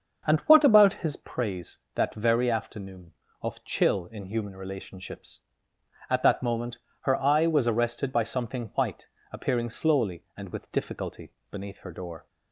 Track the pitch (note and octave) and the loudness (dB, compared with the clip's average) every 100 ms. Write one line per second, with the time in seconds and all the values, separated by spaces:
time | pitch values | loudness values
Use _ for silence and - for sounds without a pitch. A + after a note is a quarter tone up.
0 | _ _ - D3+ - D4+ D4 G#3 G3+ - | _ _ 0 0 6 8 8 8 6 4
1 | D#3 C#3 - - A2+ F#2 F2 - _ - | -4 -4 -8 -2 -2 -2 -6 -12 _ -2
2 | A2 A2 A2+ A#2 B2 A2+ - G#2 G2 F#2 | -2 2 2 2 2 0 -4 -10 -10 -12
3 | F2 _ _ _ A#2 - - - E3+ G#2 | -16 _ _ _ -6 -6 -10 0 2 2
4 | F2 A2 F#2+ A2 G2+ F#2+ F#2+ G2 - F#2+ | -4 -8 -2 -2 -2 -6 -6 -6 -8 -12
5 | - - - - _ _ _ _ _ _ | -8 -10 -10 -14 _ _ _ _ _ _
6 | - B2+ C3+ A#2 B2 A#2 A#2+ - _ _ | -4 2 2 2 -2 -2 -4 -10 _ _
7 | - C3 C3+ D3+ E3 D#3 A#2+ A2 A#2+ - | -2 0 2 2 2 2 2 0 0 -2
8 | B2+ A#2 A2+ B2+ A#2+ B2+ A2+ - A#2+ - | -2 0 0 -2 -4 -6 -4 -2 -2 -4
9 | - _ _ - - B2 A#2 - D#3 D3 | -18 _ _ -6 -2 0 -2 0 2 2
10 | G#2 F2 _ - G2 G2+ _ - - G#2 | 0 -4 _ -10 -8 -8 _ -4 -2 -6
11 | F2+ - E2 _ _ F#2+ G2+ - F#2 E2 | -6 -6 -14 _ _ -8 -8 -8 -10 -8
12 | F2+ E2 _ _ _ | -8 -8 _ _ _